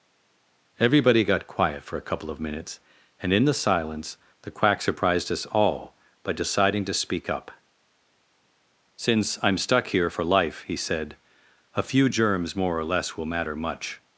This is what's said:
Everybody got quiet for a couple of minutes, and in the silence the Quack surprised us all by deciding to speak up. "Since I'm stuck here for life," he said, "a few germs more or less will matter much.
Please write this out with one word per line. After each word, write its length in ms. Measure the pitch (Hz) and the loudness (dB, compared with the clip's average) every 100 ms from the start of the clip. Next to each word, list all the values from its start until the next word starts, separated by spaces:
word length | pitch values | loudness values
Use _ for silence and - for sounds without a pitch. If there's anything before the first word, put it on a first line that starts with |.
| _ _ _ _ _ _ _ _ | _ _ _ _ _ _ _ _
Everybody 420 | 120 147 127 113 | 4 6 6 4
got 240 | 98 92 - | 4 0 0
quiet 380 | - 87 73 | 0 0 0
for 120 | - 78 | -8 -8
a 60 | |
couple 280 | - 82 78 | -6 -6 -6
of 120 | 73 | -6
minutes, 400 | 78 76 80 - _ _ _ _ | -6 -6 -10 -16 _ _ _ _
and 120 | 92 | 0
in 120 | 98 | 2
the 80 | 143 | 4
silence 640 | 143 - 90 78 78 78 - _ _ | 2 0 0 -2 -8 -10 -16 _ _
the 100 | - | -16
Quack 300 | - 107 98 | 0 0 2
surprised 500 | - 82 90 90 - | -2 0 2 2 0
us 140 | 87 - | -6 -2
all 500 | 107 101 69 - _ _ _ | 2 2 0 -10 _ _ _
by 100 | - | -8
deciding 520 | 87 87 - 98 104 | -4 -2 2 2 2
to 100 | 95 | -4
speak 340 | 92 - 90 - | -4 -4 -4 -4
up. 220 | 76 - - _ _ _ _ _ _ _ _ _ _ _ _ _ - | -6 -8 -20 _ _ _ _ _ _ _ _ _ _ _ _ _ -4
"Since 420 | - 110 101 - | 2 2 0 0
I'm 140 | 107 92 | 0 2
stuck 320 | - 123 - | 2 2 2
here 200 | 92 85 | 0 0
for 180 | - | -2
life," 380 | 85 95 82 - - | 2 2 2 -6 -8
he 100 | 82 | -6
said, 400 | - 82 73 - _ _ _ _ _ | -4 -4 -4 -12 _ _ _ _ _
"a 80 | - | -6
few 260 | - 131 131 | 0 2 2
germs 480 | 107 110 95 85 | 2 0 0 -2
more 220 | 101 92 82 | -2 -2 -2
or 80 | |
less 320 | 80 90 80 - | -2 -2 -2 -8
will 80 | |
matter 300 | 80 85 80 | -6 -4 -4
much. 460 | 76 80 76 - - _ | -4 -6 -6 -10 -14 _